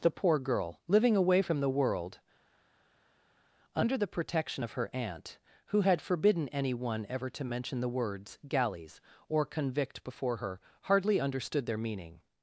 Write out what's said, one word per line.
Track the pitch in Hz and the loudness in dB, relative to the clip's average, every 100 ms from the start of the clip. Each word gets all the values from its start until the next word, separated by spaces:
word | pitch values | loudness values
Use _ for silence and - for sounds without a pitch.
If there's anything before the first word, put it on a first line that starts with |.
The | 170 | 2
poor | - 185 151 | 2 2 2
girl, | 127 113 85 - - | 2 0 -2 -8 2
living | 202 240 | 4 6
away | 208 180 185 | 4 4 4
from | 190 147 | 2 0
the | 139 | 2
world, | 135 127 95 87 - _ _ _ _ _ _ _ _ _ _ _ _ _ _ _ 165 | 2 2 2 -4 -10 _ _ _ _ _ _ _ _ _ _ _ _ _ _ _ -2
under | 220 254 | 0 0
the | 202 | -2
protection | - 160 165 - - | -2 -2 -2 -4 -6
of | 120 | -6
her | - 110 | -4 -4
aunt, | 131 110 80 - - _ _ _ | -4 -6 -6 -12 -20 _ _ _
who | 208 | 2
had | 190 175 | 4 2
forbidden | - 175 202 170 147 | 2 2 4 2 -2
any | 143 135 | -2 0
one | 123 123 110 104 | 0 -2 -2 -4
ever | 127 127 | -6 -6
to | - | -6
mention | 131 120 123 127 | -4 -4 -4 -2
the | 123 | -2
words | 127 113 98 101 - 139 | -2 -2 -4 -10 -18 -4
"galleys" | 139 120 90 80 - _ - _ | 0 0 -2 -12 -18 _ -20 _
or | 156 | -2
"convict" | 147 - 139 131 135 - | 0 -2 0 0 -2 -6
before | - - 127 113 | -12 -4 -2 -2
her, | 104 95 _ _ | -4 -8 _ _
hardly | - 196 185 196 | 2 2 4 2
understood | 139 131 - 151 120 | 0 -2 -2 -2 -2
their | 110 | -2
meaning. | 113 101 82 80 _ _ | -2 -4 -8 -14 _ _